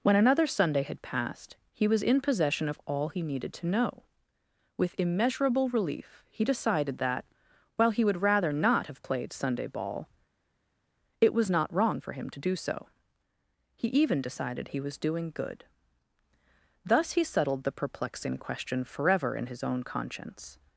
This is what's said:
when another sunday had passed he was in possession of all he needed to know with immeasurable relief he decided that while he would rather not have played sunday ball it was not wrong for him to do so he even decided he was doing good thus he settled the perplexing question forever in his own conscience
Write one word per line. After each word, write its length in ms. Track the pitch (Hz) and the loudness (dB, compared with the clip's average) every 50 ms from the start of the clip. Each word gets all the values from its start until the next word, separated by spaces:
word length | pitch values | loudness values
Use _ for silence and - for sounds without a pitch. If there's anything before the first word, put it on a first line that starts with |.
| _ | _
when 120 | 202 202 | 6 6
another 320 | 202 214 247 277 277 320 | 6 6 6 6 4 2
sunday 340 | 285 - - 185 160 143 139 | 0 2 2 2 2 2 0
had 220 | 139 - - - - | -2 -2 -8 -10 -10
passed 540 | - - 127 120 - - - - - - _ _ _ | -6 -4 -4 -4 -4 -6 -10 -16 -20 -20 _ _ _
he 160 | _ - 214 | _ 0 2
was 140 | 208 220 214 | 2 2 2
in 200 | 208 - 254 277 | 2 2 2 2
possession 460 | - - 254 185 160 143 - - 160 | 2 0 2 2 2 0 2 0 -2
of 140 | 147 151 - _ | -4 -4 -6 _
all 240 | - 143 139 147 165 | -4 -4 -2 -2 -4
he 120 | - 180 | -4 -4
needed 320 | 165 151 139 131 135 - - | -4 -2 -4 -4 -4 -6 -8
to 140 | - - | -6 -4
know 360 | 170 190 226 247 - - - _ _ _ _ _ _ _ _ _ _ _ _ _ _ _ | -2 0 0 0 0 -2 -8 _ _ _ _ _ _ _ _ _ _ _ _ _ _ _
with 220 | - 180 175 - - | -2 -2 -2 0 -2
immeasurable 720 | 180 175 175 185 220 254 - - 277 269 240 262 262 254 | 0 0 2 2 0 0 0 0 0 2 2 2 0 2
relief 560 | 240 233 196 151 135 - - - - - _ _ | 0 0 0 0 -4 -6 -10 -16 -20 -20 _ _
he 120 | _ - 214 | _ -2 0
decided 540 | 226 269 - - 233 196 156 147 139 131 | 0 0 0 0 0 2 2 0 -2 -2
that 280 | 131 131 127 127 - - _ _ _ _ _ _ _ _ _ _ | -2 -2 -2 -2 -4 -8 _ _ _ _ _ _ _ _ _ _
while 160 | - 226 233 | 2 2 2
he 120 | 208 240 226 | 4 2 2
would 180 | 208 190 175 | 2 2 2
rather 300 | 196 202 208 208 190 151 | 2 2 4 4 2 2
not 360 | 143 147 170 226 247 175 - | 0 2 2 2 2 2 0
have 160 | - 139 - - | -4 -12 -14 -6
played 280 | - 135 123 127 - | -4 -4 -4 -4 -8
sunday 360 | - - - 131 123 117 113 | -6 -4 -2 -2 -2 -2 -4
ball 420 | - - 104 101 101 101 - - _ _ _ _ _ _ _ _ _ _ _ _ _ _ _ _ _ _ _ _ _ _ _ | -6 -6 -6 -6 -4 -6 -6 -8 _ _ _ _ _ _ _ _ _ _ _ _ _ _ _ _ _ _ _ _ _ _ _
it 140 | 226 220 - | 4 4 4
was 160 | 233 220 185 | 2 0 2
not 240 | 180 165 151 - 160 | 2 2 0 0 0
wrong 260 | 175 220 214 151 139 | 0 0 0 0 -4
for 120 | - - | -6 -8
him 180 | 139 139 - - | -10 -8 -10 -8
to 100 | - 143 | -10 -4
do 160 | 139 185 - | -4 -4 -4
so 320 | - - - - - - _ _ _ _ _ _ _ _ _ _ _ _ _ _ _ _ _ _ | -2 -4 -6 -6 -6 -10 _ _ _ _ _ _ _ _ _ _ _ _ _ _ _ _ _ _
he 120 | _ - | _ -4
even 340 | 220 - 277 311 262 185 139 | 4 6 6 6 6 4 2
decided 480 | 131 123 - - 135 127 123 135 131 - | 2 -2 -4 -4 -4 -4 -4 -6 -6 -4
he 100 | - 139 | -4 -4
was 180 | 139 143 143 | -4 -4 -6
doing 340 | - - 156 160 170 165 165 | -2 -2 0 0 0 -4 -4
good 340 | - - - - - - - _ _ _ _ _ _ _ _ _ _ _ _ _ _ _ _ _ _ _ _ _ _ _ _ | -4 -6 -6 -6 -8 -12 -16 _ _ _ _ _ _ _ _ _ _ _ _ _ _ _ _ _ _ _ _ _ _ _ _
thus 280 | 175 214 285 339 - - | 2 4 4 4 2 0
he 100 | 349 330 | -2 -2
settled 400 | - - 180 147 139 135 135 131 | 2 0 0 0 2 -2 -2 -2
the 80 | 139 | -4
perplexing 680 | - - 151 139 - - 127 123 - - - 131 131 | -2 -2 -6 -6 -4 -6 -8 -8 -8 -6 -6 -6 -6
question 460 | 131 - - 123 - - - 127 127 127 | -6 -6 -8 -8 -8 -6 -4 -4 -4 -4
forever 520 | - - - 139 175 196 180 - 120 113 | -6 -6 0 4 4 4 4 2 -2 -2
in 120 | 117 120 | -2 -4
his 160 | 123 123 - - | -6 -6 -6 -4
own 200 | 131 127 127 | -2 -2 -4
conscience 800 | 123 - - 120 117 123 - - - - - - - - - _ _ _ _ | -4 -6 -6 -6 -6 -6 -8 -10 -12 -14 -14 -14 -18 -18 -20 _ _ _ _